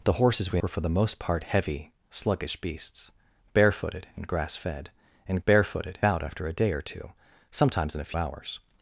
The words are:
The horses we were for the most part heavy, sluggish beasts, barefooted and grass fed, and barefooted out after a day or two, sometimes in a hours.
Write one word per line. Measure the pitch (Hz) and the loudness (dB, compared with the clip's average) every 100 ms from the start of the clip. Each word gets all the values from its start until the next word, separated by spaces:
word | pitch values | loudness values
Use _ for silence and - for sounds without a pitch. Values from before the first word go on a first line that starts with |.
The | - | 2
horses | 85 123 113 95 | 4 4 4 0
we | 87 | 0
were | 87 | -2
for | - | -2
the | 82 | 0
most | 87 107 - | 2 2 0
part | - 85 | -2 -2
heavy, | - 101 87 71 76 _ _ | 0 -2 0 -8 -10 _ _
sluggish | - 113 95 71 - | -2 0 -2 -4 -6
beasts, | 90 80 - - - _ _ _ _ | -8 -6 -8 -8 -12 _ _ _ _
barefooted | 107 104 - 82 82 - | 4 4 4 -6 -8 -14
and | - 85 | -14 -4
grass | 80 76 | -2 0
fed, | - 92 71 - _ _ _ - | -2 -4 -8 -12 _ _ _ -4
and | 92 | 0
barefooted | - 104 101 85 85 90 | 6 6 6 -2 -8 0
out | 104 85 | 0 2
after | 76 - 80 | -4 -6 -6
a | |
day | 78 110 | -2 0
or | 73 | -2
two, | - - - - _ _ _ | -6 -12 -14 -16 _ _ _
sometimes | - 143 - 76 76 | 2 2 2 -2 -4
in | |
a | 73 82 | -4 -4
hours. | 78 69 - - _ _ | -4 -6 -14 -16 _ _